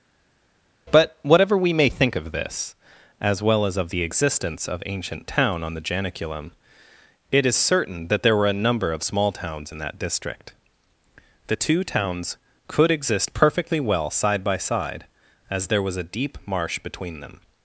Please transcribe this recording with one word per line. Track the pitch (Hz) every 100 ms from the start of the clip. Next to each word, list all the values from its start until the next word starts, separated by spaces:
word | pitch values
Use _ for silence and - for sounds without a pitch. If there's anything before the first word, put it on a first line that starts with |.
| _ _ _ _ _ _ _ _ -
But | - - _
whatever | 143 170 196 202
we | 180
may | 160 135
think | - 127 87
of | 78
this, | 78 - - - - _ - - _
as | 104 98
well | 107 110 101
as | 95
of | 87
the | 90
existence | 82 - 143 - 87 78 -
of | 87 -
ancient | 98 - - -
town | - 123 87
on | 80
the | 80
Janiculum, | - 90 98 - 80 78 71 _ _ - - - - _ _
it | 139
is | 131 -
certain | - 185 - 87 85
that | 104
there | 117 104
were | 101
a |
number | 101 113 120 92
of | 80
small | - 101 104
towns | - 85 78 76
in | 78
that | 76 -
district. | 87 - - - - _ _ _ _ _ _ - _ _ -
The | 110
two | - 165
towns | 185 - 98 90 85 - _ _ -
could | - 160
exist | 156 135 101 -
perfectly | - 156 - - 160
well | 123 90 78
side | - 104 101
by | 98 95
side, | - 113 78 - - _ _ _ _
as | 98 -
there | 104
was | 98 92
a |
deep | 85 110 139 - -
marsh | 95 82 -
between | 90 - 90 78
them. | 71 - _ _